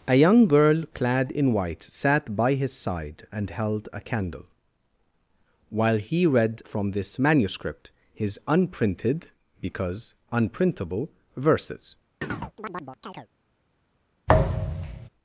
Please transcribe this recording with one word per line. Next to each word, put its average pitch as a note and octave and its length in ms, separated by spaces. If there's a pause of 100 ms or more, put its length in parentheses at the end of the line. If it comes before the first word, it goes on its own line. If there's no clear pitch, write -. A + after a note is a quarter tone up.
A B2+ 80
young G3 320
girl D3+ 360 (120)
clad C3 360
in C3+ 220
white F2+ 300
sat C#3+ 520
by B2 200
his C3+ 180
side D#2+ 600
and G#2 160
held G#2+ 420
a G#2 80
candle, G2 460 (1200)
while A2 300
he D#3+ 280
read A2+ 400
from G2+ 260
this G2 260
manuscript B2+ 760 (200)
his G2+ 340
unprinted C#3+ 840 (320)
(because F#2 540 (180)
unprintable) A#2 760 (260)
verses. B2+ 580 (3250)